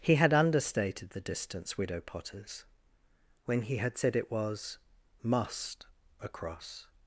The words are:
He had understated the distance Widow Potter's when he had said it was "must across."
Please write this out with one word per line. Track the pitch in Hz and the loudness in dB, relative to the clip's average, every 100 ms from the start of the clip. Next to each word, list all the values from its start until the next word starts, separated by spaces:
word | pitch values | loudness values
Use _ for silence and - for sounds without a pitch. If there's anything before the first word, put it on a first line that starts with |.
He | - | 6
had | 151 160 | 6 8
understated | 151 165 151 - - 101 - 92 | 8 6 4 2 0 0 -4 -10
the | 98 | -10
distance | - - - 90 87 - | -6 -6 -6 -8 -8 -4
Widow | 92 87 | -2 -4
Potter's | - 85 - 98 - - - _ _ _ _ _ _ _ - | -6 -12 -10 -14 -14 -16 -18 _ _ _ _ _ _ _ -2
when | 123 | -2
he | 110 123 | 0 -2
had | 120 - | -2 0
said | 131 117 | 2 2
it | - | -2
was | 113 107 107 - - _ _ _ _ | -2 -2 -4 -10 -14 _ _ _ _
"must | 113 123 107 - - - - _ _ _ | 0 2 0 -6 -10 -12 -20 _ _ _
across." | 104 - 82 80 - - - _ | -12 -8 -8 -8 -14 -16 -20 _